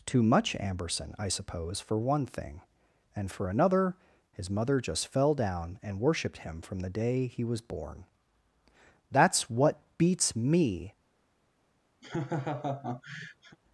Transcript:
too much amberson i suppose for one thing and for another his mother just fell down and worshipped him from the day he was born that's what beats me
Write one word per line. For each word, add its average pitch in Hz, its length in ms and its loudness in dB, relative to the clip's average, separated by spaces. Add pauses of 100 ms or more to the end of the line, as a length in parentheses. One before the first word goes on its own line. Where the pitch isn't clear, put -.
too 123 180 4
much 120 320 4
amberson 90 640 -4
i 107 100 -4
suppose 90 520 -6
for - 180 -2
one 135 280 0
thing - 360 -10 (540)
and 98 140 -4
for 95 200 -4
another 185 460 4 (360)
his 95 180 -8
mother 120 300 2
just 82 280 -4
fell 143 260 2
down 92 480 -4
and 98 180 -6
worshipped 135 380 0
him 80 240 -10
from 95 180 -8
the 92 100 -4
day 120 360 0
he 123 180 -4
was 117 180 -2
born 76 440 -10 (1040)
that's 151 400 4
what 123 300 4 (180)
beats 175 380 2
me 113 580 2 (2750)